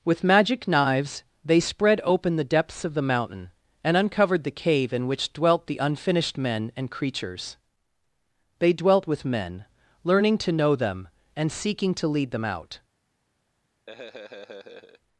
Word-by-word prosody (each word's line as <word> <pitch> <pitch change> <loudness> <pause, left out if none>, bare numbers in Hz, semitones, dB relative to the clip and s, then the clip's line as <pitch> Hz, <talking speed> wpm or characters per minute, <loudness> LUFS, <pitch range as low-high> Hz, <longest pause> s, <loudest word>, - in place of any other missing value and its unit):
With 165 +1 0
magic 210 +6 +4
knives 140 -4 +1 0.2
they 165 +2 +5
spread 210 +5 +2
open 180 -1 +1
the 150 -5 -3
depths 160 +3 0
of 170 -4 -5
the 150 - -1
mountain 115 -9 -3 0.3
and 160 +3 +2
uncovered 195 -3 +2
the 145 - -7
cave 140 -7 +1
in 125 0 -3
which 135 +1 -2
dwelt 170 +1 +2
the 145 - -5
unfinished 150 +3 -1
men 115 -3 -3
and 130 -1 -7
creatures. 125 - -7 1.0
they 175 +1 +4
dwelt 190 +3 +3
with 150 -4 -4
men, 105 -7 -5 0.4
learning 200 +5 +3
to 180 - -2
know 150 -3 +3
them, 95 -8 -5 0.3
and 155 +1 -2
seeking 200 -1 -2
to 170 - -3
lead 145 -4 -2
them 115 -3 -5
out. 110 - -8
150 Hz, 145 wpm, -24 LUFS, 130-180 Hz, 1.0 s, they